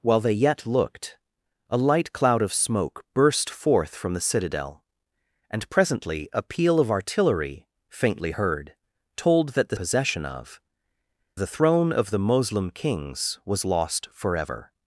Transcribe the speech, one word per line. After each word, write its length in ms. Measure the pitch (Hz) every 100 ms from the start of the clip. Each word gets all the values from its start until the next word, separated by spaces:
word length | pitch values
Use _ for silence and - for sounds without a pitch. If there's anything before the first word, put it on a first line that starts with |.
While 160 | 117 113
they 140 | 113
yet 320 | 104 139 151
looked, 520 | 113 123 78 - - - _ _ _ _ _
a 80 | 123
light 340 | 135 156 -
cloud 300 | - 131 117
of 120 | 101
smoke 520 | - - 110 80 - -
burst 380 | 127 147 - -
forth 420 | - 156 113 78
from 220 | - 92
the 60 | 90
citadel, 640 | - 117 90 73 71 73 _ _ _ _ _ _ _
and 180 | 110 -
presently 580 | - 190 131 85 80 76
a 80 | -
peal 380 | - - 170 165
of 100 | 117
artillery, 800 | 101 - - 180 90 71 69 _ _ _
faintly 440 | - 120 80 82
heard, 460 | 82 98 73 73 _ _ _ _ -
told 340 | 170 165 151
that 200 | 131 -
the 60 |
possession 520 | 98 87 123 135 90
of, 360 | 71 65 60 - _ _ _ _ _ _ _ -
the 120 | 95
throne 460 | - 156 170 170
of 160 | 165 110
the 100 | 104
Moslem 500 | 101 127 120 104 92
kings 720 | - 156 95 71 67 - - -
was 180 | 101
lost 460 | 95 87 82 - -
forever. 600 | - 101 87 73 58 - _